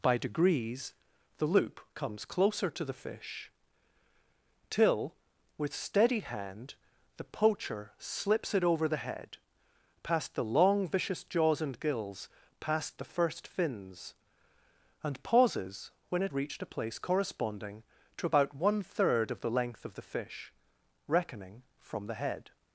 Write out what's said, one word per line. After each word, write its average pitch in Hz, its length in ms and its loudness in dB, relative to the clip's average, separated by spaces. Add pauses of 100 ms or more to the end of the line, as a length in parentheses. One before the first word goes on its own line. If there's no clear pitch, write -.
By 123 160 4
degrees 127 760 0 (440)
the - 80 0
loop 165 340 2 (140)
comes 107 320 -6
closer 190 460 0
to - 140 -8
the 131 80 -6
fish, - 580 -10 (1200)
till 151 420 4 (460)
with 147 160 -2
steady 226 460 2
hand 104 520 -8 (440)
the 170 60 -10
poacher 139 760 0
slips - 560 -2
it 180 80 2
over 165 240 4
the 143 180 -2
head, - 320 -8 (640)
past - 320 -2
the 127 120 0
long 185 420 4
vicious 180 360 -2
jaws 160 380 2
and 139 180 -4
gills, 110 500 -4 (300)
past - 380 -4
the 139 80 -6
first - 420 -2
fins, 104 680 -4 (880)
and 143 180 -4
pauses 143 680 4 (180)
when 180 140 0
it 185 100 -4
reached 139 280 -2
a - 120 -8
place 113 260 -4
corresponding 110 840 -2 (360)
to 170 80 -4
about 147 260 4
one 196 300 0
third 123 480 2
of 117 100 -6
the 120 100 -2
length 123 360 -2
of 104 80 -10
the - 100 -12
fish, - 480 -8 (540)
reckoning 117 560 -2 (180)
from 101 240 -6
the 107 160 -6
head. 120 300 -6 (240)